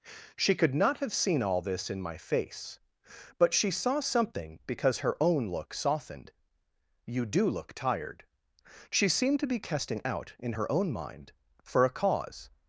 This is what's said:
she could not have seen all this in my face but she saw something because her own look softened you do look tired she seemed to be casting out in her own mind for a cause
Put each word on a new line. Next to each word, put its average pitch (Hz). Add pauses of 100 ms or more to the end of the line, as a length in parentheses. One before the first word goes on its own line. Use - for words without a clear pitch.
(340)
she -
could 156
not 202
have 247
seen 156
all 92
this 92
in 98
my 85
face - (580)
but 175
she -
saw 254
something 92
because 127
her 123
own 156
look 85
softened 139 (760)
you 120
do 175
look 92
tired 104 (640)
she -
seemed 269
to -
be 247
casting 135
out 101
in 120
her 107
own 175
mind 73 (320)
for 127
a 127
cause - (180)